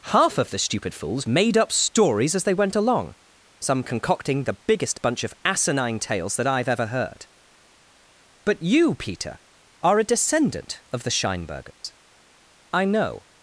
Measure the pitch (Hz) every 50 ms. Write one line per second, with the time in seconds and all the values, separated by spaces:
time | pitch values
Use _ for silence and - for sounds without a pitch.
0 | - - - 226 311 320 - - 120 - - 98 - - - 104 - 92 - -
1 | - 76 104 135 135 110 120 165 208 233 214 220 220 - - - - - _ 233
2 | 208 160 110 101 123 160 - 190 - 208 185 180 202 196 - 214 208 247 247 160
3 | 92 69 - _ _ _ _ _ _ _ _ _ - - 135 131 123 - 127 113
4 | - - 180 - - - 135 139 131 113 98 - _ - 220 196 131 - - -
5 | - 123 120 - - 107 - _ _ 180 190 185 - 175 147 139 127 117 113 107
6 | - - 110 95 85 101 - - 120 135 135 131 120 135 123 117 120 107 120 127
7 | 110 - - - - _ _ _ _ _ _ _ _ _ _ _ _ _ _ _
8 | _ _ _ _ _ _ _ _ _ 208 208 - 160 170 233 320 339 285 156 -
9 | - - 90 - - - - - _ _ _ _ _ _ _ _ - 170 208 214
10 | 220 - 240 220 - - 302 320 294 185 107 78 65 - - - - _ - 123
11 | - - - - - 104 95 90 85 76 73 67 62 - - _ - - - _
12 | _ _ _ _ _ _ _ _ _ _ _ _ _ _ - 180 190 190 208 220
13 | 175 87 57 50 _ _ _ _